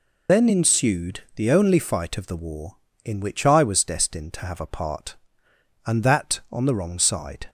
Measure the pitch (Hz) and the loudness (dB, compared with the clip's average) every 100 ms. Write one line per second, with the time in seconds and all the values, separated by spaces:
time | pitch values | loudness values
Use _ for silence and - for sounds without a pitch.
0 | _ _ - 196 240 190 160 - 120 90 | _ _ 2 4 6 4 4 2 2 0
1 | 87 - - - 110 165 208 185 - 95 | -6 -10 -14 -4 2 4 6 2 2 -4
2 | 85 - 95 85 82 76 80 - _ _ | -2 -8 -8 -8 -8 -10 -12 -16 _ _
3 | - 104 98 - 139 156 127 95 - 82 | -8 -6 -6 0 4 6 4 0 -2 -4
4 | - 82 78 - 92 87 - - 78 73 | -4 -4 -10 -10 -10 -8 -8 -6 -6 -6
5 | - - _ _ _ _ _ _ - 117 | -10 -18 _ _ _ _ _ _ -4 0
6 | 117 147 - - - 113 135 113 85 87 | 2 0 0 -8 -6 -4 -2 -2 -6 -2
7 | - 87 73 - - | -2 -2 -10 -12 -14